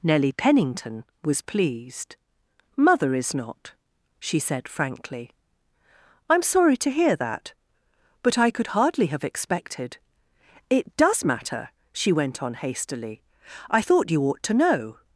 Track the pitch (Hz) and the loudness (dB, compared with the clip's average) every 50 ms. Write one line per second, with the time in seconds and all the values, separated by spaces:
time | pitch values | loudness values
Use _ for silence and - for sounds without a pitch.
0 | - 165 156 151 139 139 - - - 277 294 269 175 131 123 - - 113 113 110 | 2 2 2 2 2 0 -2 0 2 4 4 4 4 2 -2 -6 -10 -10 -12 -12
1 | - _ _ _ - 156 143 - _ - - 208 185 147 120 113 120 123 - - | -14 _ _ _ -2 -2 -2 -2 _ -4 -2 0 0 0 -2 -6 -12 -14 -14 -14
2 | - _ - _ _ _ _ _ _ _ _ _ _ _ _ - 285 349 370 - | -14 _ -16 _ _ _ _ _ _ _ _ _ _ _ _ 4 4 4 4 4
3 | - 135 131 131 127 - - 139 117 113 - _ _ - _ _ _ _ _ _ | 2 0 0 -2 -2 -4 -6 -6 -6 -8 -14 _ _ -20 _ _ _ _ _ _
4 | _ _ _ _ - - - 156 - - 147 127 - - - - 151 131 123 - | _ _ _ _ -6 -2 -2 -2 0 -2 -4 -4 -6 -10 -4 -4 -4 -4 -4 -10
5 | - - - 120 120 - _ _ _ _ _ _ _ _ _ _ _ _ _ _ | -12 -12 -12 -12 -14 -16 _ _ _ _ _ _ _ _ _ _ _ _ _ _
6 | _ _ _ _ _ - 320 359 339 - - 370 349 320 262 - - 285 254 302 | _ _ _ _ _ 2 2 2 2 2 4 4 6 6 4 4 0 -2 0 2
7 | 349 302 180 143 127 113 110 - _ - - _ _ _ _ _ _ _ _ _ | 2 2 2 0 -2 -6 -6 -8 _ -18 -20 _ _ _ _ _ _ _ _ _
8 | _ _ _ _ - 247 - 240 233 233 - - 226 - - 202 240 320 - - | _ _ _ _ 0 0 2 4 2 2 2 -2 -6 -2 0 2 2 2 2 0
9 | 214 135 151 143 - - - - - _ 180 175 - - - - 127 127 - - | 0 0 -2 -4 -6 -6 -6 -8 -4 _ -4 -4 -4 -10 -10 -10 -10 -10 -10 -18
10 | _ _ _ _ _ _ _ _ _ _ _ - _ _ 262 262 - - _ - | _ _ _ _ _ _ _ _ _ _ _ -20 _ _ 0 0 0 -2 _ 2
11 | 302 370 453 - - - 123 - - - - 113 110 - _ _ _ _ _ - | 4 4 4 2 0 -2 -2 -2 -4 -8 -8 -8 -10 -12 _ _ _ _ _ -2
12 | - 208 175 156 147 135 127 - 139 123 117 - - 131 127 - - - 143 120 | 0 2 2 2 2 -2 -4 -6 -6 -6 -6 -6 -8 -8 -6 -6 -8 -8 -8 -10
13 | 113 110 110 _ _ _ _ _ _ - - - - - - 220 214 - 359 359 | -10 -12 -12 _ _ _ _ _ _ -20 -20 -20 -6 0 0 0 4 4 4 4
14 | - 165 165 147 139 139 139 - - - 214 240 320 359 269 135 110 110 - _ | 4 2 0 2 2 0 -2 -2 -4 0 2 2 4 4 2 0 -2 -10 -14 _
15 | _ _ _ | _ _ _